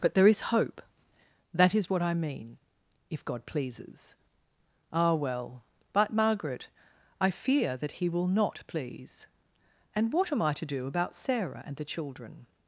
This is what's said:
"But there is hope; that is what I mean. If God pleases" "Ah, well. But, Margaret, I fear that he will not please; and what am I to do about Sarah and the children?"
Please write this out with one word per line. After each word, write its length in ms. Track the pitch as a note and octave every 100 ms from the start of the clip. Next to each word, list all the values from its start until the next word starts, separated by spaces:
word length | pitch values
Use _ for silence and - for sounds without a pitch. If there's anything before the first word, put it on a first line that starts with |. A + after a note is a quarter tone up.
"But 140 | E3+
there 120 | - G3
is 140 | G#3+ -
hope; 320 | A#3 D3+ - - _ _ _ _ _ _
that 220 | F3 F3+
is 140 | G#3+ F#3+
what 120 | F#3
I 120 | E3+
mean. 440 | E3+ D#3 C3 A#2 A#2 _ _ _ _ _
If 160 | D#3
God 200 | - A#2+
pleases" 720 | - D#3 C3 A#2 - - - - _ _ _ _ _ _ _
"Ah, 200 | E3 E3+
well. 500 | D#3+ C#3 B2 B2 B2 _ _ _
But, 220 | - G#3+
Margaret, 560 | G#3 A3 G#3+ D3 B2 - _ _ _ _ _
I 120 | F#3+
fear 440 | - - C#4 E3
that 160 | B2+ D3
he 140 | - F3
will 200 | E3+ F3+
not 360 | G3 G3+ -
please; 640 | - D#3+ B2 B2+ C3 - - _ _ _ _ _ _
and 200 | G#3+ A3+
what 180 | D4+ F#4+
am 100 | B3+
I 120 | D#3
to 120 | C#3+
do 220 | D3+ C3+ B2+
about 280 | E3 F3+
Sarah 480 | - - B3 E3 -
and 100 | -
the 80 | C#3
children?" 600 | D3 - C#3+ B2 A2+ G2+ A#2+ _